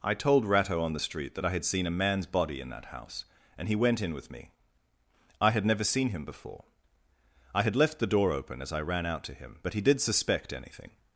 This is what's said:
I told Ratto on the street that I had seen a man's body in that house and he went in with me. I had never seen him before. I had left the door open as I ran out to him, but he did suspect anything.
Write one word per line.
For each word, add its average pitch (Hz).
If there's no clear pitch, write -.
I 104
told 139
Ratto 95
on 80
the 76
street 73
that 80
I 87
had 87
seen 92
a 85
man's 95
body 76
in 64
that 58
house -
and 95
he 107
went 113
in 85
with -
me. 62
I 107
had 110
never 107
seen 131
him 78
before. -
I 104
had 107
left 151
the 113
door 101
open 67
as 69
I 76
ran 87
out 82
to -
him, 64
but 90
he 104
did 131
suspect -
anything. -